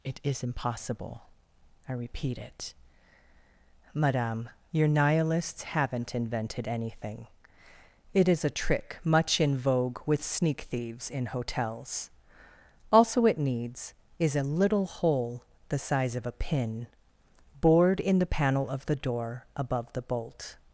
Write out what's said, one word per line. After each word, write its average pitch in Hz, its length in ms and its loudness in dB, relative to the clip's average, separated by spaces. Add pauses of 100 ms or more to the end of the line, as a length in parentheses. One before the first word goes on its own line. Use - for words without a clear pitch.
"It 135 200 -8
is 139 180 -2
impossible. 120 880 -6 (580)
I 131 60 -8
repeat 120 460 -6
it." - 360 -14 (1200)
"Madame, 120 540 0 (240)
your 156 160 2
Nihilists 160 760 2 (120)
haven't 127 400 -2
invented 113 500 -4
anything. 113 640 -8 (840)
It 185 120 6
is 175 200 4
a 139 100 -2
trick - 480 0
much 160 380 2
in 139 160 2
vogue 127 480 0
with 151 180 0
sneak - 380 0
thieves 120 480 -6
in 127 160 -4
hotels. 120 840 -6 (800)
Also 233 360 6
it 190 120 4
needs 123 560 -4 (240)
is 151 180 0
a 139 80 2
little 190 420 2
hole 123 580 0 (240)
the 147 100 -2
size 131 380 0
of 117 100 -6
a 120 60 -4
pin 117 560 -2 (720)
bored 175 400 6
in 190 200 2
the 180 120 0
panel 139 380 2
of 135 160 -8
the 151 100 0
door 120 580 -4
above 123 380 -4
the 127 100 -6
bolt." - 540 -6 (180)